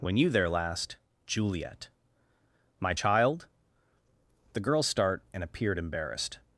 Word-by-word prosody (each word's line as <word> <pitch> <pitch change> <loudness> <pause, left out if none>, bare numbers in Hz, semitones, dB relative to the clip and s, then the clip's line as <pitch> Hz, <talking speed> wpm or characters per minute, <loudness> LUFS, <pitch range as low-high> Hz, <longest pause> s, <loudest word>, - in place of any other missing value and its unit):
When 95 +4 -1
you 165 +6 +6
there 90 - +4
last, 85 -1 -2 0.3
Juliet, 100 -6 -3 0.9
my - - 0
child?" 120 +11 +3 1.1
The - - -3
girl 150 +8 +3
start 95 -8 +2
and 95 - -6
appeared 100 +3 -2
embarrassed. 85 -2 -4
95 Hz, 120 wpm, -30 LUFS, 85-120 Hz, 1.1 s, you